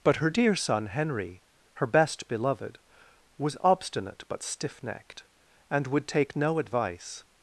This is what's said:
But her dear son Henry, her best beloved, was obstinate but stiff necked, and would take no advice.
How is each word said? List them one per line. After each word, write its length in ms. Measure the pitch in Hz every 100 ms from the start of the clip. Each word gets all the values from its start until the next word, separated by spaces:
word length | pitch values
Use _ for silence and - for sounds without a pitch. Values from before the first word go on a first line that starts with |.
But 140 | 151 139
her 120 | 160
dear 260 | 165 240
son 320 | 180 - 107 107
Henry, 560 | 123 156 120 90 92 _ _ _
her 120 | - 123
best 400 | 156 156 - -
beloved, 520 | 113 127 135 110 - _ - - _ _ -
was 200 | 147 -
obstinate 600 | 185 185 - 120 95 - -
but 140 | -
stiff 400 | - - 156 -
necked, 400 | 120 - _ - - _ _ _ _
and 180 | 143 127
would 200 | 143 143
take 280 | 156 139
no 240 | 147 147 160
advice. 640 | 110 120 104 87 - - _ _